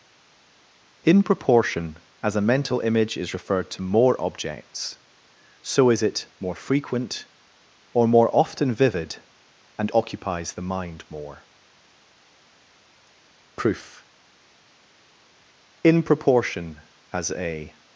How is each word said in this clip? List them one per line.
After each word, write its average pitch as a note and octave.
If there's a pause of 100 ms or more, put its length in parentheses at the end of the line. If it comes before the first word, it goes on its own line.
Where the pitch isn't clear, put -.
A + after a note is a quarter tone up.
(1040)
In F#3+
proportion G2 (240)
as G#2
a G2+
mental C3
image A2+
is F2
referred F#2
to -
more A2
objects, - (600)
so B2+
is A2+
it - (100)
more F#2
frequent, B2+ (680)
or A#2+
more A#2
often C3+
vivid, G#2 (600)
and G#2+
occupies F#2
the F#2
mind F2+
more. D2 (2000)
Proof. - (1800)
In E3
proportion A2 (300)
as F2+
a D#2+ (220)